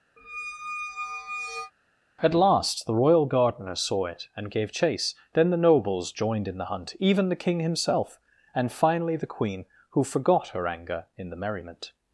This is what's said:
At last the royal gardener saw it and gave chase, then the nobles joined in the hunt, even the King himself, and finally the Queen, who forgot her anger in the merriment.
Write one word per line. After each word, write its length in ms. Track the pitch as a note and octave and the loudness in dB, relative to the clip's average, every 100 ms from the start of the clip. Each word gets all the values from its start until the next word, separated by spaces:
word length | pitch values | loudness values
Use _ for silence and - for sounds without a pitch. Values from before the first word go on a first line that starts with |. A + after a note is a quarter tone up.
| _ C6+ C6+ C6+ C6+ C6+ C6+ C6+ C6+ C6+ C6+ C6+ C6+ C6+ A2+ - C6+ _ _ _ _ - | _ _ -14 -10 -10 -10 -10 -8 -8 -10 -10 -10 -10 -8 -8 -8 -12 _ _ _ _ -2
At 120 | D#3+ | 0
last 520 | E3+ G3 C#3+ - - - | 4 4 4 0 -6 -2
the 80 | |
royal 300 | A2+ C#3 E3+ | 2 6 6
gardener 520 | C#3 C3 A#2+ - F#2+ F2 | 4 4 2 0 -10 -6
saw 280 | - G2+ | -2 -2
it 240 | F2 E2+ - - | -2 -6 -14 -10
and 160 | G#2 | -6
gave 220 | A2 G#2+ | -4 -4
chase, 420 | - E3+ G#2 - - _ | 0 0 0 -6 -8 _
then 200 | - E3+ | 2 4
the 120 | F3 | 6
nobles 480 | E3+ D3+ G2+ F#2 F2 | 6 6 4 -2 -4
joined 380 | - A2 A2 F#2+ | -2 -2 0 -4
in 80 | F#2 | -6
the 80 | F2 | -6
hunt, 280 | F#2 - - | -6 -8 0
even 300 | F#3+ G3 F#3+ | 2 4 2
the 60 | F3 | 0
King 240 | - F3 | 0 0
himself, 600 | E3 E3 - - - - _ _ _ | 0 0 0 0 -2 -10 _ _ _
and 180 | C3+ B2 | -2 -2
finally 440 | - D#3+ E3+ E3 D#3+ | 2 2 2 -2 -4
the 100 | - | -6
Queen, 380 | - G#2+ F#2+ - _ _ | -2 -4 -4 -12 _ _
who 120 | C#3+ | 0
forgot 460 | C3 C#3 C3 F3+ - | 0 2 4 4 2
her 180 | - F2 | -4 -2
anger 380 | E2+ E2+ E2+ - - | -4 -6 -6 -8 -12
in 140 | F2+ | -10
the 80 | F2 | -4
merriment. 560 | G2+ G2+ E2+ E2 - _ _ | -4 -4 -8 -14 -18 _ _